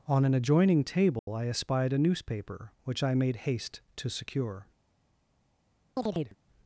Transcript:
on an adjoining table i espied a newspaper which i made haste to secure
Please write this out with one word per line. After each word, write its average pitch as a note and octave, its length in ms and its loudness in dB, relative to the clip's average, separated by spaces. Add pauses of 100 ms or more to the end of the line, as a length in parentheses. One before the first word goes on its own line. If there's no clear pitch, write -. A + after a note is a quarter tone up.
on C#3 180 4
an C3+ 80 4
adjoining D3+ 500 4
table C3 520 0
i A#2 100 -4
espied C3 480 0
a C#3 60 2
newspaper A2+ 720 -2 (140)
which B2+ 180 -2
i C3 100 0
made C3 340 0
haste - 340 -6 (160)
to B2+ 120 -6
secure G#2+ 560 -6 (2000)